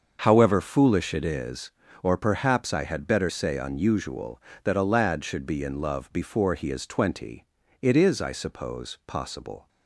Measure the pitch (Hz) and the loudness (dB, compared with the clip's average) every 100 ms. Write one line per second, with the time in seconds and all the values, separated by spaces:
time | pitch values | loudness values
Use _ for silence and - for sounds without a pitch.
0 | _ - 113 113 113 95 - - 139 98 | _ 0 6 8 8 4 0 4 6 4
1 | - 82 82 73 60 64 - _ _ - | 0 -4 -2 -4 -6 -10 -14 _ _ -4
2 | 92 104 113 98 135 123 - 80 71 78 | 0 2 0 0 0 0 -2 -4 -4 -6
3 | 73 107 90 - 87 69 67 69 104 104 | 0 0 0 -2 -2 -2 -4 0 2 2
4 | 69 60 57 60 - - - 95 98 117 | -2 -8 -10 -12 -20 -6 -2 0 2 2
5 | 104 78 - 85 65 73 69 69 76 69 | 2 0 -4 -8 -4 -4 -4 -4 -4 -6
6 | - 87 82 113 95 85 73 65 - - | -6 -8 -4 0 0 0 -4 -6 -6 0
7 | 101 - 53 58 _ _ _ _ 131 131 | 0 0 -12 -14 _ _ _ _ 2 4
8 | 190 143 69 - 80 - 62 62 62 - | 4 2 -4 -6 -8 -8 -8 -8 -10 -14
9 | - - 65 - 53 50 _ _ | -8 -8 -8 -10 -12 -14 _ _